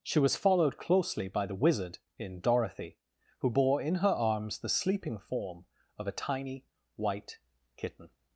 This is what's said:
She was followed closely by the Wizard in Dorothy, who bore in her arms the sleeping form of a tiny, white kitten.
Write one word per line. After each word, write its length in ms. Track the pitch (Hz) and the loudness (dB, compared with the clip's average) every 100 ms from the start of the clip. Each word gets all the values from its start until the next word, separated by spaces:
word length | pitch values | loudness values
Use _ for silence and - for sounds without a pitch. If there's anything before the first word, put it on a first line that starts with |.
She 160 | - 156 | 0 2
was 160 | 135 | 4
followed 420 | - 196 185 151 - | 4 4 4 2 0
closely 500 | - 185 - - 95 | 2 2 2 -4 -2
by 180 | 104 | -2
the 100 | 98 | -2
Wizard 440 | 95 156 123 90 - _ - | 2 4 4 -2 -10 _ -10
in 220 | 101 92 | -10 -2
Dorothy, 580 | 120 123 107 - 85 _ _ _ _ _ | 2 2 0 -6 -12 _ _ _ _ _
who 100 | 127 | 0
bore 320 | 113 131 139 | 2 2 2
in 140 | 139 | 0
her 120 | 180 196 | 0 2
arms 520 | 123 113 107 107 - | 2 2 0 -4 -8
the 100 | 110 | -4
sleeping 500 | - 180 202 156 107 | -2 0 -2 -4 -8
form 460 | - 127 98 87 - _ _ - | -4 -4 -4 -10 -18 _ _ -8
of 100 | 98 | -8
a 40 | |
tiny, 540 | - - 135 135 135 _ _ _ | -6 -4 -4 -6 -10 _ _ _
white 440 | - 104 101 - - _ _ _ - | -4 -2 -2 -8 -20 _ _ _ -8
kitten. 320 | 95 - 85 _ _ | -8 -8 -20 _ _